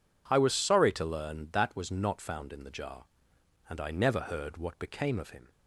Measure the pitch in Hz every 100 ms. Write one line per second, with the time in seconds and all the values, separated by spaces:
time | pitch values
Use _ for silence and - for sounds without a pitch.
0 | _ _ - 139 135 - - 196 135 -
1 | 80 80 76 78 76 101 107 - 87 95
2 | 101 - - 78 69 71 69 67 69 65
3 | - _ _ _ _ _ - 78 76 82
4 | 127 110 - 80 73 80 85 - 92 -
5 | 143 113 73 69 62 _